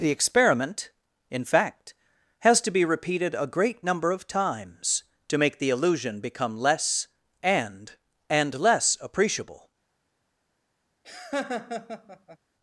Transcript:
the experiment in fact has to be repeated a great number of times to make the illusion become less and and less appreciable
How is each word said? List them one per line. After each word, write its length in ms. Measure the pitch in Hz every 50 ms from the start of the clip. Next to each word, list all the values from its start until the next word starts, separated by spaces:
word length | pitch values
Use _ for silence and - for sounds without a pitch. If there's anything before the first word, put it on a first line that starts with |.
the 80 | 170 151
experiment 800 | 143 - - - - 247 254 214 143 117 131 151 208 - - - _ _ _ _ _ _ _ _
in 160 | 131 127 123
fact 480 | - - 165 214 147 - _ _ - - _ _ _ _ _ _ _ _ _
has 200 | - 226 240 233
to 100 | - 220
be 120 | 180 190 175
repeated 520 | 160 165 151 - 170 180 170 180 170 127
a 100 | 110 143
great 380 | 131 - 175 196 247 220 - -
number 280 | 180 180 170 156 165
of 140 | 190 185 -
times 800 | - - 196 196 180 123 110 98 90 87 _ - - - - - _ _ _ _
to 100 | - 156
make 220 | 143 147 147 - _
the 100 | 139 135
illusion 500 | 127 123 156 180 170 139 117 120 107 104
become 380 | 101 120 _ - 131 117 110
less 500 | 110 123 143 156 160 - - - - - _ _ _ _ _ _ _ -
and 480 | 180 196 160 117 104 98 95 107 - - _ _ _ _ _ _ _
and 280 | 156 151 147 143 131
less 380 | 131 165 226 226 151 - - - -
appreciable 680 | - 123 - - 208 208 - - 107 - - - - _ _ _ _ _ _ _ _ _ _ _ _ _ _ _ _ _ _ _ _ _ _ _ _ _ _ _ _ - - - - - - 285 - - 247 226 - - 233 214 196 - 226 - _ - 185 _ _ - 165 _ _ _ _ _